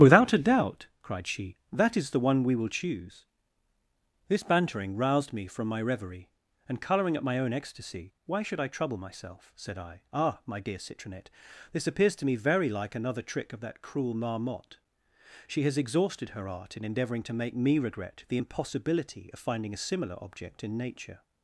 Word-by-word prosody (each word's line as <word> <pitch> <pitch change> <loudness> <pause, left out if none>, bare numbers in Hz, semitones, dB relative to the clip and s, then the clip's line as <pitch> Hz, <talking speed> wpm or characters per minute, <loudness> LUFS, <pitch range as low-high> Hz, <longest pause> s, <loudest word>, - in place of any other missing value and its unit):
'Without 225 - +13
a 215 - +8
doubt,' 250 +3 +4 0.2
cried - - -6
she, 95 -2 -4
'that 230 +4 +4
is 170 -10 +1
the 140 - +2
one 135 +1 +5
we 125 0 +4
will 115 -2 -1
choose.' 95 - -5 1.0
This 200 0 +3
bantering 165 - +2
roused 140 +4 +3
me 110 -5 -5
from 110 +5 -5
my 110 0 -2
reverie, 95 -7 -4 0.4
and 125 - -5
colouring 190 -3 +3
at - - -3
my 125 -2 +1
own 130 -2 0
ecstasy, 95 -9 -8
'Why 195 +5 -1
should 200 -4 -4
I 140 - +1
trouble 135 -3 -3
myself,' 95 0 -14
said 100 - -9
I; 90 0 -12
'ah, - - +1
my 100 - -5
dear 100 -1 -6
Citronette, 95 0 -12 0.4
this 165 -3 -2
appears 195 +4 +4
to - - -5
me 130 -2 +3
very 150 - +4
like 105 -3 -4
another 125 +2 -3
trick - - -6
of - - -10
that - - -11
cruel 125 -5 -2
Marmotte; 115 +2 -4 0.7
she 155 - -1
has 145 0 +2
exhausted 160 - +1
her 100 -3 -8
art 90 -1 -10
in 110 - -9
endeavouring 120 +2 -1
to 115 - -8
make 120 0 -3
me 135 +5 +4
regret 110 -9 -4
the 125 - 0
impossibility 155 +4 -3
of - - -14
finding 110 -4 -3
a 95 - -5
similar 175 - -2
object - - -13
in 110 +1 -4
nature.' 125 -1 -7
125 Hz, 190 wpm, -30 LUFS, 105-150 Hz, 1.0 s, Without